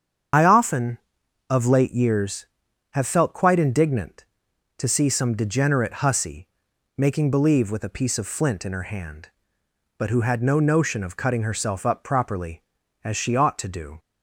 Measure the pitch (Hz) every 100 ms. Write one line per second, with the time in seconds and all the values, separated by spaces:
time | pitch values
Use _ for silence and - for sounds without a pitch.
0 | _ _ _ 147 170 220 - 139 120 117
1 | _ _ _ _ _ 131 120 131 131 120
2 | 120 107 98 - - _ _ _ _ 147
3 | 127 175 156 - 185 180 147 120 156 127
4 | 80 - _ _ _ _ _ _ 123 -
5 | 143 - 123 110 107 117 143 139 113 -
6 | 143 120 82 73 - _ _ _ _ -
7 | 139 147 147 139 151 143 101 107 101 -
8 | 127 - 101 - 156 95 98 95 90 104
9 | 82 76 - _ _ _ _ _ _ _
10 | 107 120 113 120 127 147 151 160 156 113
11 | 92 - 131 120 110 101 113 95 120 110
12 | - 131 120 95 85 82 _ _ _ _
13 | 110 107 - 120 147 - 98 90 76 76
14 | _ _